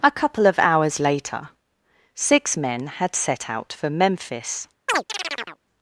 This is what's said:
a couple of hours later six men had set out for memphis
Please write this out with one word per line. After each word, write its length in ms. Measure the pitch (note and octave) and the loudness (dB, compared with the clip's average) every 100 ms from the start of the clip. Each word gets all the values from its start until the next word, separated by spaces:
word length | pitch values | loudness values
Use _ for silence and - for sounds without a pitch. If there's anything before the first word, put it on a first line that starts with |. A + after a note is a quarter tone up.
a 60 | C#4+ | 4
couple 380 | - D4 - G3+ | 2 -2 4 4
of 100 | F3+ | 6
hours 420 | - D#3+ D#3 - | 4 4 2 2
later 500 | D3 C#3+ - - C#3+ _ _ _ _ _ _ | 0 0 -4 -10 -12 _ _ _ _ _ _
six 420 | - - C#4+ - - | -8 2 2 2 -2
men 300 | C3+ A#2+ D3 | -2 -4 -6
had 300 | - F#3 - | -2 -2 -2
set 340 | - C3 - | -2 -4 -4
out 240 | A2+ - | -8 -8
for 180 | - D3+ | -6 -4
memphis 760 | D#3 F#3+ F#3 - A#2 - - - _ - G4 - - E4 C#4 A3 D#3 _ _ | 2 2 0 -6 -10 -8 -10 -12 _ -4 -4 -4 -10 -8 -10 -12 -16 _ _